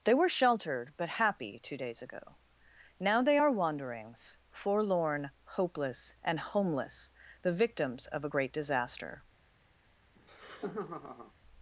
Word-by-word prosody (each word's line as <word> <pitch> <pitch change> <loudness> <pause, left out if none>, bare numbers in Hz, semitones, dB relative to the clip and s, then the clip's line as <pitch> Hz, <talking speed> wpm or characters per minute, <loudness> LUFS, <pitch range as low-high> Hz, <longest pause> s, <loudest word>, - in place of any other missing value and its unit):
They 225 +3 +7
were 355 +6 +5
sheltered 215 - +3
but 170 -1 -3
happy 205 - 0
two 145 - -9
days 120 -3 -6
ago. - - -14 0.6
Now 210 +6 +4
they 290 +2 +6
are 295 0 +6
wanderings, 130 - -1
forlorn, 175 -9 0
hopeless, 155 -9 -2
and 170 -2 0
homeless, 175 -11 0 0.3
the 180 - +2
victims 160 - 0
of 150 -1 -6
a 150 - -3
great 140 -3 0
disaster. 145 -5 -1
160 Hz, 115 wpm, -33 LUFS, 135-210 Hz, 0.6 s, They